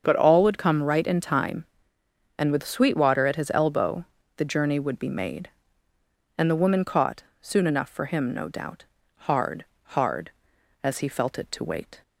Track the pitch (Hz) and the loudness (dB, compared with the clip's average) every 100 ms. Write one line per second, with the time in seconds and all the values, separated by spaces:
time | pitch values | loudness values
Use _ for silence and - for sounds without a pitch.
0 | - 147 151 170 208 202 175 151 147 156 | 2 4 6 8 4 2 0 2 2 0
1 | - 180 - 143 - - - _ _ _ | 0 -2 0 0 0 -8 -12 _ _ _
2 | _ _ _ - 147 147 - - 269 - | _ _ _ -2 0 0 -2 0 2 4
3 | 139 135 135 156 143 - 156 143 90 - | 4 4 0 -2 -2 0 0 0 -2 -4
4 | - _ _ - 147 151 147 143 139 127 | -10 _ _ -6 -4 0 0 0 -2 -4
5 | 135 135 92 73 185 _ _ _ _ _ | -6 -4 -6 -8 -14 _ _ _ _ _
6 | _ _ _ - 165 160 185 190 185 156 | _ _ _ -2 0 2 2 2 0 0
7 | 135 - _ _ - 202 175 143 143 - | 0 -4 _ _ -2 0 2 0 -4 -8
8 | 151 160 123 160 78 - - - - _ | -4 -2 -2 -4 -8 -8 -10 -14 -20 _
9 | _ _ - 139 - - - _ _ - | _ _ 0 0 0 -6 -14 _ _ -2
10 | 123 67 170 _ _ _ _ _ 139 - | -2 -2 -10 _ _ _ _ _ -6 -4
11 | 139 - 127 - - - - 80 - - | -6 -2 -4 -4 -10 -8 -6 -6 -8 -20
12 | _ _ | _ _